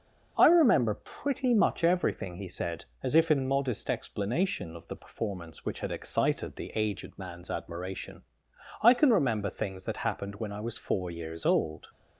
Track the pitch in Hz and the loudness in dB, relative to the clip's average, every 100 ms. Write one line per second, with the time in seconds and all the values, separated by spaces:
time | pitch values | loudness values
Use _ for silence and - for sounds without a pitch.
0 | _ _ _ - 277 349 269 156 113 104 | _ _ _ 4 6 8 6 4 2 -2
1 | - - 285 262 254 226 143 - 165 180 | -8 -6 -4 -2 2 4 4 4 2 2
2 | 117 - 95 87 92 - 87 82 - _ | 0 -2 -6 -6 -6 -4 -4 -4 -10 _
3 | 127 151 160 143 131 139 135 110 - 120 | 2 4 4 2 2 0 0 -2 -2 -4
4 | - - 101 135 190 - 85 82 - - | -4 -2 0 0 0 -2 -6 -8 -8 -10
5 | - - 110 95 82 - - - 98 87 | -10 -4 -2 -2 -8 -6 -6 -4 -4 -4
6 | - - 139 143 80 - 85 110 107 98 | -2 2 2 0 -6 -8 -6 -2 -2 -2
7 | - - 92 87 90 87 85 85 92 95 | -8 -10 -10 -8 -4 -6 -4 -6 -6 -6
8 | - 92 _ _ _ _ - - 226 254 | -10 -12 _ _ _ _ -20 4 4 6
9 | 269 208 135 107 98 - 101 95 - - | 4 4 2 0 -2 -2 -4 -2 -6 -2
10 | 113 - 101 98 107 104 113 - - 104 | -2 -2 -6 -4 -6 -4 -4 -6 -2 -2
11 | 90 85 80 82 156 180 82 78 - _ | -2 -6 -6 -2 0 2 0 -8 -16 _
12 | _ | _